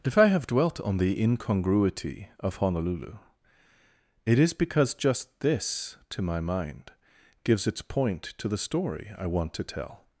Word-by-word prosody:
If 130 - -2
I 215 0 +11
have 185 - +2
dwelt 150 +7 +2
on 100 -2 -1
the 95 +3 +1
incongruity 100 -3 +1
of 95 -2 -3
Honolulu, 90 -3 -2 1.1
it 115 +3 +5
is 165 +3 +7
because 150 -6 +2
just 135 -4 -1
this, - - 0
to - - -5
my 85 -2 -2
mind, 85 -3 -5 0.5
gives 110 -4 +3
its - - -2
point 120 - -1 0.2
to - - -3
the 105 -1 -2
story 160 - -3
I 95 -1 -6
want 85 -2 -2
to - - -4
tell. - - -10
105 Hz, 160 wpm, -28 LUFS, 90-130 Hz, 1.1 s, I